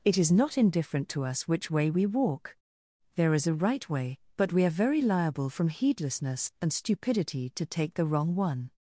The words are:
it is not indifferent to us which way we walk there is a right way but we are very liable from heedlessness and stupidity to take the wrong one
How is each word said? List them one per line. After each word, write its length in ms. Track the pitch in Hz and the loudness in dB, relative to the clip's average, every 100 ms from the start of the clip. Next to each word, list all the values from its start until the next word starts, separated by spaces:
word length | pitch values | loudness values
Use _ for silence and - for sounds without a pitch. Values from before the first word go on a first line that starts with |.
it 140 | 208 190 | 2 2
is 140 | 160 | 4
not 260 | 180 285 269 | 4 4 4
indifferent 520 | 214 170 156 143 139 | 4 2 -2 -4 -4
to 140 | 143 | -4
us 240 | 131 131 - | -4 -6 -2
which 220 | 165 - | -2 0
way 220 | 156 156 | 0 2
we 160 | 175 202 | 2 0
walk 480 | 233 240 135 - - _ _ _ _ _ - | 0 0 -2 -10 -20 _ _ _ _ _ 0
there 180 | 160 | 2
is 100 | 156 | 2
a 80 | 165 | 0
right 340 | 156 196 277 - | 0 0 -2 -4
way 300 | 143 127 135 - | -4 -4 -8 -14
but 160 | - 190 | -2 0
we 140 | 175 | 4
are 100 | 180 | 2
very 240 | 160 240 302 | 2 0 2
liable 480 | 247 185 165 143 135 | 2 2 0 -2 -4
from 220 | - 165 | -2 -2
heedlessness 800 | 156 269 - 143 - 135 127 - _ | 0 -2 0 -4 -4 -4 -4 -8 _
and 140 | 165 | -4
stupidity 760 | - - 202 - 220 175 135 127 | -2 -2 -2 0 -2 -2 -4 -8
to 160 | - 165 | -6 -6
take 260 | - 156 | -4 -4
the 140 | - 160 | -2 0
wrong 280 | 151 160 | 0 0
one 360 | 175 190 127 123 _ _ | 0 -2 -4 -8 _ _